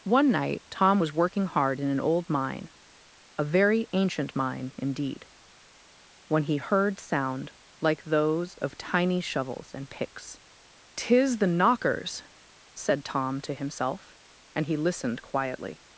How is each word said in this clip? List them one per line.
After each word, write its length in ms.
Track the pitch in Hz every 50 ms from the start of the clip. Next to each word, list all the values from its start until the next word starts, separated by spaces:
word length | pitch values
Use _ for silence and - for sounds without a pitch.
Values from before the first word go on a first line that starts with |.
| _
One 280 | 185 220 269 294 277
night 320 | 196 147 143 139 143 - - -
Tom 300 | - - 196 190 202
was 160 | 202 175 151
working 340 | 147 156 170 180 - 196 196
hard 340 | 175 - 160 139 135 135 135
in 80 | 143 139
an 120 | 139 139
old 280 | - 151 165 175 170 -
mine 420 | 151 139 135 131 - - - 160 - - - - - - - - - - - - -
a 80 | - 151
very 440 | 147 156 185 202 202 220 226 226 -
ancient 420 | - 190 196 185 - - 139 - -
mine 380 | 139 135 127 131 135 131 131 -
indeed 480 | - 131 139 135 147 143 135 - - - - - - - - - - - - - - - - - - - - - - -
when 160 | - 156 156
he 140 | 147 147 151
heard 420 | 143 135 - 208 196 196 208 196 -
sound 540 | - - 170 143 135 131 131 131 139 - - - - - - -
like 220 | 160 156 156 -
those 540 | - 160 156 151 151 156 156 165 175 180 -
of 200 | - - 143 -
tiny 440 | - - - - 180 180 180 180 180
shovels 520 | 170 - - 143 131 131 - - - -
and 160 | - 135 135 -
picks. 520 | - - - - - - - - - - - - - - - - - - - - -
"'Tis 420 | - - - 233 247 269 277 247 214
the 80 | 208
Knockers!" 760 | 180 170 170 180 220 247 - - 151 - - - - - - - - - - - - - - - - -
said 300 | - - - 143 143 -
Tom 360 | - - 139 131 131 135 139
to 140 | - - 143
himself, 640 | - 139 143 - - 131 127 143 - - - - - - - - - - - -
and 120 | 151 156
he 100 | 143 160
listened 460 | 147 151 180 180 - - 123 117 120
quietly. 580 | - - - 135 135 131 127 - 92 95 165 - - - -